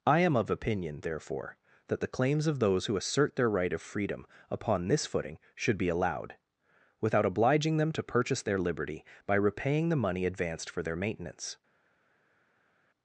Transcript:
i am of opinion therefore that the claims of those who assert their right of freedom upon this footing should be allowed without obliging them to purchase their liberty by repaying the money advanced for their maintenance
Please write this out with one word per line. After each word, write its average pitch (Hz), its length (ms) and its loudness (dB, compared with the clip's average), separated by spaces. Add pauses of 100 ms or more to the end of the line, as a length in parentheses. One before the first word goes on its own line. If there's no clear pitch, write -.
i 151 160 6
am 175 140 4
of 107 140 2
opinion 87 520 -2
therefore 76 560 -6 (300)
that - 120 -2
the - 80 -2
claims 147 400 0
of 151 120 0
those 95 280 2
who 104 100 0
assert - 380 0
their 120 140 2
right 92 220 2
of 82 100 0
freedom 87 440 -6 (240)
upon 92 380 0
this 143 180 2
footing 78 320 -4 (160)
should - 240 0
be 87 120 0
allowed 82 480 -2 (640)
without 110 240 2
obliging 135 540 2
them 156 140 2
to - 100 -4
purchase - 400 0
their 101 160 0
liberty 78 480 -4 (220)
by 101 80 2
repaying 139 540 0
the 165 80 0
money 92 280 0
advanced 90 440 -4
for 87 140 -6
their 82 120 -4
maintenance 87 640 -8 (1500)